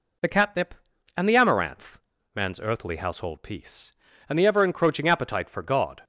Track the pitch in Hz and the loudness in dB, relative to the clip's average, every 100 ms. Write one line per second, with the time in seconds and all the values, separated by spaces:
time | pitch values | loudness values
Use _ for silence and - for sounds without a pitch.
0 | _ _ 175 196 202 - 180 - _ _ | _ _ -2 2 0 -2 -6 -10 _ _
1 | _ - 196 240 226 107 82 - - - | _ -2 2 4 4 2 0 -6 -20 -20
2 | _ _ _ 104 95 90 110 117 87 80 | _ _ _ -4 -4 -4 -6 -4 -4 -4
3 | 90 82 90 78 - 90 - - - _ | -6 -6 -8 -8 -12 -14 -12 -18 -18 _
4 | _ _ _ 156 202 208 190 - 165 143 | _ _ _ 2 4 4 2 2 0 2
5 | 156 170 - 101 87 - 85 135 85 65 | 0 0 0 -4 -4 -8 -2 0 0 -4